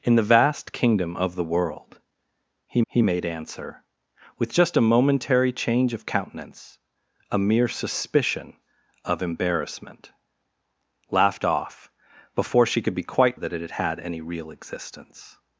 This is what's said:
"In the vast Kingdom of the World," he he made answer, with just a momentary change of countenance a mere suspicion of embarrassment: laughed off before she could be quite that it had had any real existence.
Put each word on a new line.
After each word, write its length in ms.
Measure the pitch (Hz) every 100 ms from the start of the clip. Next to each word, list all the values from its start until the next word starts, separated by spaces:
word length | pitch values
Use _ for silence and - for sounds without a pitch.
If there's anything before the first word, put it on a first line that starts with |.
"In 120 | -
the 80 | 117
vast 480 | 107 117 139 147 -
Kingdom 440 | - 120 107 85
of 200 | 85 92
the 80 | 90
World," 560 | 80 85 85 76 - - _ _ _ _ _ _ _
he 140 | 127 113
he 140 | 123
made 240 | 107 90
answer, 600 | 85 82 80 - 73 - _ _ _ _ - _
with 160 | 117
just 240 | - 175 139
a 40 |
momentary 720 | 113 117 139 139 - 127 127
change 420 | 127 - 120 127
of 100 | 113
countenance 720 | - 104 95 80 73 - - - _ _ _ _ _
a 80 | 101
mere 300 | 101 113 120
suspicion 880 | - 95 - - 147 123 80 71 - _ _ _ _
of 180 | - 85
embarrassment: 920 | 90 82 92 85 73 - - - - _ _ _ _ _ _ _ _ _ _
laughed 340 | 92 98 -
off 460 | 90 76 - - - _ _ - _
before 320 | - - 123 120
she 160 | 117
could 120 | -
be 100 | 92
quite 360 | - - 127 -
that 160 | 85
it 80 | 82
had 120 | 82
had 280 | - 87 82
any 200 | 87 82
real 300 | 80 85 80
existence. 880 | 78 - - - - - - - _ _